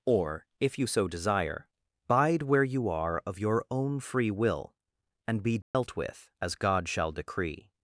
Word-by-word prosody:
Or, - - +1
if 135 0 0
you 130 - +2
so 100 - +2
desire, 90 +1 -1 0.4
bide 160 +2 +5
where 140 -1 +6
you 130 -4 0
are 80 +1 -1
of 100 -1 -7
your 110 +2 +2
own 135 +2 -1
free 125 -4 0
will, 110 +2 0 0.5
and 110 -3 -1
be 115 0 +2
dealt 125 +4 -2
with - - -7
as - - -2
God 95 -4 +2
shall 80 -1 0
decree. 95 +5 -6
110 Hz, 170 wpm, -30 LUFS, 95-130 Hz, 0.5 s, where